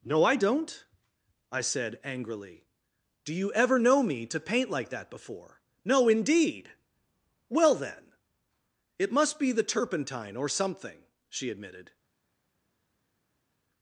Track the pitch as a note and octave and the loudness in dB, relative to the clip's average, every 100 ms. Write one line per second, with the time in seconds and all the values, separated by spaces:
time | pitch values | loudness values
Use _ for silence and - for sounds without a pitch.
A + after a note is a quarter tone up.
0 | - D#3 F#3+ C4 G3 C#4 D#4+ - _ _ | 0 4 4 4 2 0 -4 -12 _ _
1 | _ _ _ _ _ B2+ B2 C#3+ A#2 A#2 | _ _ _ _ _ -6 -4 -4 -6 -8
2 | C#3+ B2+ A2+ A2 G2 D#2 _ _ _ _ | -10 -8 -8 -10 -12 -18 _ _ _ _
3 | _ _ - E3+ G3 G#3 A#3+ B3+ A#3 C#4 | _ _ -8 -4 -2 2 4 4 6 4
4 | A3+ B2 A#2 - - A#3+ B3+ D3 A2+ A#2+ | 2 -2 -4 -6 -2 -2 0 -4 -4 -10
5 | F#2 A#2+ - F#2+ F2 _ _ _ F#3+ C4+ | -10 -16 -14 -14 -16 _ _ _ 2 4
6 | A#3+ A3 G#3 E4 C#4 G#2 - - _ _ | 6 4 4 4 2 -2 -18 -20 _ _
7 | _ _ _ _ _ C4 D#4+ F3+ B2+ - | _ _ _ _ _ 4 4 4 -4 -12
8 | _ _ _ _ _ _ _ _ _ - | _ _ _ _ _ _ _ _ _ -6
9 | F#3+ B3+ D4+ - C4 A3+ - A#3+ B3 E3 | 0 2 0 0 0 0 0 -2 -2 -4
10 | C3 B2+ G#2 G#2+ C#3 - G3 E3 G#2+ D#2 | -6 -8 -10 -6 -4 -2 -4 -4 -14 -18
11 | _ _ _ - B2+ G#2 G2 F2+ F2 _ | _ _ _ -8 -8 -8 -12 -16 -20 _
12 | _ _ _ _ _ _ _ _ _ _ | _ _ _ _ _ _ _ _ _ _
13 | _ _ _ _ _ _ _ _ | _ _ _ _ _ _ _ _